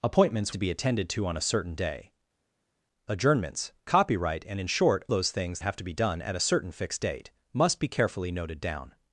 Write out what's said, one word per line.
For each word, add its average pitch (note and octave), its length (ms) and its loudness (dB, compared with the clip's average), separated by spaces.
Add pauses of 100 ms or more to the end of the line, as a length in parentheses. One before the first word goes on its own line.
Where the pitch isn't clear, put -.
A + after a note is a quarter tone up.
Appointments A#2 480 2
to G2+ 80 -8
be F#2 140 0
attended G#2+ 380 -2
to G2+ 180 -2
on E2 100 -4
a D#2 40 -6
certain F2 340 -2
day, D#2 360 -6 (960)
adjournments, G#2+ 640 0 (140)
copyright F2 600 6
and G2 140 -6
in F#2 60 -4
short G#2 400 2
those G2 240 2
things F2 300 -4
have G2+ 140 -2
to - 80 -12
be F2+ 100 -6
done F2 300 -2
at F#2+ 120 -6
a F2+ 80 -2
certain F2+ 280 0
fixed - 300 -6
date D#2+ 280 -6 (240)
must E3 260 0
be D3 80 -2
carefully G2 440 -2
noted E2 280 -6
down. D2+ 360 -8 (180)